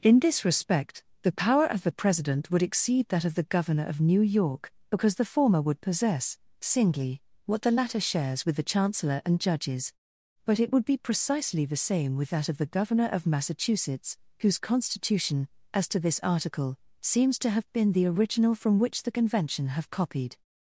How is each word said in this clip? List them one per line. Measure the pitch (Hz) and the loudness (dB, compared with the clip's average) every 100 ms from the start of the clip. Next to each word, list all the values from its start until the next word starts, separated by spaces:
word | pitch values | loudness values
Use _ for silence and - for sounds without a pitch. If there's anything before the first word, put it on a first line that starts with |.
In | 220 247 | 8 8
this | 339 - | 6 2
respect | 185 - - 165 131 - _ - | 2 0 2 -2 -2 -14 _ -2
the | 185 | -2
power | - 190 277 311 | 0 2 2 2
of | 196 | 0
the | 175 | -4
President | - 202 170 147 139 - | 0 0 0 0 -2 0
would | 175 | 0
exceed | 180 - - 254 240 | 0 0 0 0 0
that | 175 | 0
of | 170 | 0
the | 160 165 | -2 0
governor | 180 165 151 | 0 2 0
of | 151 147 | -2 0
New | 160 190 | 2 4
York, | 214 208 165 131 - - - | 2 2 0 -4 -12 -20 -6
because | 202 220 | 0 0
the | - 233 | 0 -2
former | - 269 170 | 2 4 4
would | 147 147 | 2 -2
possess, | - 175 233 143 - - - _ | -2 0 0 -2 -4 -8 -18 _
singly, | - 254 202 143 131 131 _ - | -2 2 2 2 -4 -6 _ -14
what | - 214 | -4 -2
the | 240 233 | 0 0
latter | 240 220 | 0 -2
shares | - - 135 131 165 | -2 -2 -2 -2 -2
with | 151 | -2
the | |
chancellor | - 202 196 - 151 135 - | -2 0 0 0 -2 -2 0
and | 175 | 0
judges; | 190 156 - 127 - _ _ _ _ _ - | 0 -2 -4 -6 -8 _ _ _ _ _ -2
but | 214 | 0
it | 226 | 2
would | 262 226 | 2 0
be | 277 | -2
precisely | - 220 - 285 - 160 143 | -2 -2 0 -2 -2 -2 -2
the | 147 | -2
same | - 185 135 135 | -2 0 0 -2
with | 143 | -2
that | 160 151 | -2 -4
of | 147 | -4
the | 143 | -4
governor | 185 208 226 233 | -2 0 0 0
of | 180 165 | 0 0
Massachusetts, | 147 139 160 - 214 - 135 - - - _ | -2 -2 -4 -2 -2 -2 -6 -8 -12 -18 _
whose | 208 - | 0 0
constitution, | - 247 - - - 202 - 143 139 - - | -2 -2 -2 -6 -2 -2 0 -2 -4 -10 -6
as | 196 180 | -4 -2
to | 185 | -2
this | 170 156 | -2 -2
article, | 185 170 165 - 135 131 - _ | -2 -2 -2 -4 -6 -6 -16 _
seems | - 240 262 254 | -2 2 2 0
to | 247 | 0
have | 208 - | -2 -2
been | 233 208 | 0 2
the | 185 180 | 2 2
original | 175 214 - 226 226 | 2 0 2 2 2
from | 220 202 | 2 2
which | 240 - | 2 -2
the | - | -6
convention | 240 226 220 151 - 135 143 | -2 0 0 -2 -4 -4 -4
have | - | -6
copied. | - 175 139 123 - _ _ | -4 -4 -4 -6 -10 _ _